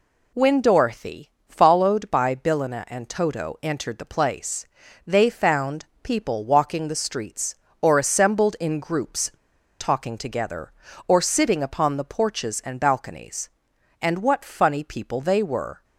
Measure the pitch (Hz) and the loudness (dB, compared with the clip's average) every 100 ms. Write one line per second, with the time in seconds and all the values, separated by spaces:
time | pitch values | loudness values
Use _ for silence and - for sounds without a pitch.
0 | _ _ _ 247 269 277 240 175 120 - | _ _ _ 2 4 4 4 4 4 -2
1 | - 82 147 _ _ - 160 180 190 214 | -14 -14 -20 _ _ 6 6 8 4 0
2 | 208 143 127 131 160 156 131 120 - 123 | 0 0 0 0 -2 -2 -2 -8 -10 -12
3 | 117 - 165 117 80 - 156 147 - 113 | -10 -4 -4 -2 -10 -8 -8 -6 -8 -10
4 | - - 139 92 - - - _ - - | -8 -2 -2 -2 -10 -10 -12 _ -20 -20
5 | - 190 233 - 180 147 139 151 - _ | 0 2 2 2 0 0 -2 -8 -14 _
6 | - 233 170 110 107 143 147 170 156 - | -6 -4 -4 -6 4 2 4 -6 -6 -6
7 | - 139 107 - - - _ _ 165 147 | -6 -8 -8 -8 -8 -10 _ _ 4 4
8 | 139 - 196 214 214 - 165 156 139 165 | 2 2 2 4 0 0 -4 -4 -4 -4
9 | 110 - - _ _ _ _ _ - 139 | -4 -6 -8 _ _ _ _ _ -2 -2
10 | 123 113 123 117 107 85 - _ - - | -2 -10 -8 -6 -6 -8 -12 _ -20 -18
11 | - 180 - - 302 165 139 - 151 143 | 2 2 2 0 0 0 -2 0 -2 -2
12 | 135 - 220 - 117 107 135 127 143 131 | -6 -2 -2 -2 -6 -8 -10 -2 0 0
13 | - 78 57 - - _ _ _ _ _ | -4 -16 -14 -14 -14 _ _ _ _ _
14 | 165 175 233 285 - - 165 147 - - | -4 0 0 -2 -4 0 0 0 -8 -12
15 | 101 123 151 202 190 117 62 - _ | -6 -4 0 0 0 -4 -6 -12 _